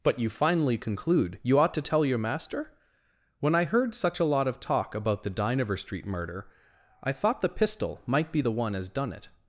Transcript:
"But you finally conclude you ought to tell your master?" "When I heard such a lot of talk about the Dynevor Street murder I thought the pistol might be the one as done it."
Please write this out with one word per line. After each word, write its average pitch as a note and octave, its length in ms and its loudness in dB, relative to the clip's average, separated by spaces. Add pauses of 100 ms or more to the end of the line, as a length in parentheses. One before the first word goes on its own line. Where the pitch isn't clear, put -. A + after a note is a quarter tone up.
"But B2+ 160 2
you A2+ 100 0
finally D3+ 480 2
conclude A2 640 0
you C3 160 4
ought D#3 140 4
to D3+ 80 -2
tell D#3 240 0
your B2+ 120 0
master?" B2+ 540 -6 (680)
"When D3+ 160 2
I E3+ 100 2
heard A#3 300 0
such - 240 -2
a E3+ 60 4
lot C#3 220 2
of B2+ 120 -2
talk B2 340 -2
about G#2+ 300 0
the G#2 60 -2
Dynevor G#2 480 0
Street - 280 -8
murder F2+ 420 -6 (560)
I C3+ 80 -2
thought G#3+ 300 0
the F3+ 80 2
pistol G2 560 -2
might D#3 260 0
be D#3 100 0
the A#2+ 120 0
one A2 240 -2
as F#2 140 -6
done C3+ 240 -4
it." - 160 -16 (200)